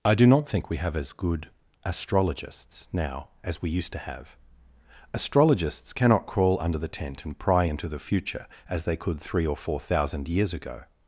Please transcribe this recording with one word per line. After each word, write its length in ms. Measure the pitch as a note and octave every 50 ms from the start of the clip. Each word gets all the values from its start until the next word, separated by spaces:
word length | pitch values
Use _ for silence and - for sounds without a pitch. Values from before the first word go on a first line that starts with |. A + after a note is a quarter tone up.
| _
I 120 | G#2+ G#2+
do 100 | G#2+ B2
not 240 | B2 C3 D3+ D3 -
think 180 | - F#2 -
we 100 | - E2+
have 180 | D2 F2 F2 D#2
as 180 | D#2+ C#2 - -
good 380 | - - F2 E2 D#2+ D#2+ - _ _ _ _ _ _ _
"Astrologists" 1000 | G2 F2+ - - - G2+ G2 F#2+ F2+ D2+ - - - - - - _ - - - -
now 380 | - F2+ E2 C#2 C2 C#2 - _ _ _ -
as 180 | F2+ E2+ -
we 80 | - E2
used 220 | D#2+ F2+ E2+ -
to 80 | - D#2+
have. 360 | - D#2+ C2 B1+ B1+ - - - - - - - - - _ - _ _ - - - - -
Astrologists 800 | - - - - C#3+ D3+ D#3+ C#3+ F#2 E2 D2 - - - - -
cannot 320 | - B2 A#2+ A2+ G2 -
crawl 320 | - - G2+ F#2+ F#2 F#2 -
under 200 | D#2 F2 D#2+ D#2
the 80 | D#2+
tent 360 | D#2+ - - D#2 C#2 C#2 - -
and 140 | D#2 D2
pry 280 | _ - G2+ F#2 F2+
into 260 | F2+ E2 D2+ C#2+ - D#2+
the 100 | D2+ C#2+
future 480 | - - G2+ F#2 - - - - - - - - _ -
as 160 | F#2 E2+ -
they 100 | F2 E2
could 240 | - - F#2+ D#2+ D2+
three 260 | - - - F2+ E2
or 120 | D#2 D2
four 240 | - - - D#2 C#2
thousand 480 | - - F2+ D#2 D2 D2 D#2 D2 C#2 D2+
years 240 | E2+ F#2+ G#2 F2+
ago. 300 | F2 C#2 - C2 B1 A#1 - _ _ _ _